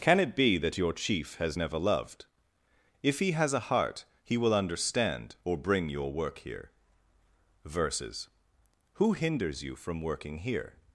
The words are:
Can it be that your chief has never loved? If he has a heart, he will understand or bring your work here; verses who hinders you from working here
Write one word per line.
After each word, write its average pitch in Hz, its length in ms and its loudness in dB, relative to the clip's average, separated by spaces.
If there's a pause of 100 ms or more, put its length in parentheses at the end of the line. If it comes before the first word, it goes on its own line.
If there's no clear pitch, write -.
Can 175 180 6
it 143 160 0
be 120 220 6
that 80 220 0
your 85 140 2
chief - 420 -4
has 82 240 -2
never 80 200 -2
loved? 82 480 -2 (760)
If 139 160 2
he 190 140 0
has 156 200 2
a 131 60 0
heart, 107 460 0 (180)
he 120 140 0
will 117 160 4
understand 87 920 0
or 87 120 2
bring 90 320 2
your 69 220 -4
work 76 280 -4
here; 50 320 -12 (920)
verses 73 640 -2 (680)
who 214 180 4
hinders 120 500 -2
you 65 120 -8
from 82 260 -6
working 78 380 -6
here 98 360 -6 (180)